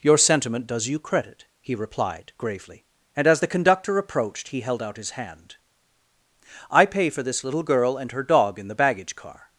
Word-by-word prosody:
"Your 150 +1 +6
sentiment 130 -6 +4
does 115 -1 -3
you 150 +3 -3
credit," - - -4
he 125 - -6
replied, 110 -1 -6
gravely, - - -9 0.3
and 145 +1 +1
as 160 -2 +6
the 175 - 0
conductor 185 +2 +2
approached, 115 - -4
he 130 -2 -6
held 125 -1 -4
out 105 0 -9
his 105 -3 -7
hand. - - -13 1.1
"I - - +8
pay 195 -4 0
for 140 -1 -6
this 130 0 -3
little 155 +5 -4
girl 130 -3 +1
and 125 -3 -9
her 135 +2 -5
dog 100 -5 +3
in 100 - -13
the 105 - -11
baggage 135 -9 +1
car." - - -19
135 Hz, 195 wpm, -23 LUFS, 115-155 Hz, 1.1 s, I